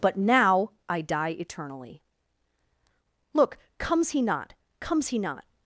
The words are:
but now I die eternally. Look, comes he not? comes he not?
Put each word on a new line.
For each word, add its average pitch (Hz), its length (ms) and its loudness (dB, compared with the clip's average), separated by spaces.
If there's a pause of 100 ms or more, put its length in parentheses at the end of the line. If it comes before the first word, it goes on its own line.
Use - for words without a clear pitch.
but 185 160 2
now 202 540 4 (180)
I 175 120 -2
die 160 380 -4
eternally. 139 600 -12 (1300)
Look, 294 240 2 (200)
comes 330 320 0
he 285 120 -2
not? 165 320 -4 (280)
comes 320 280 -2
he 240 100 -2
not? 156 260 -6 (200)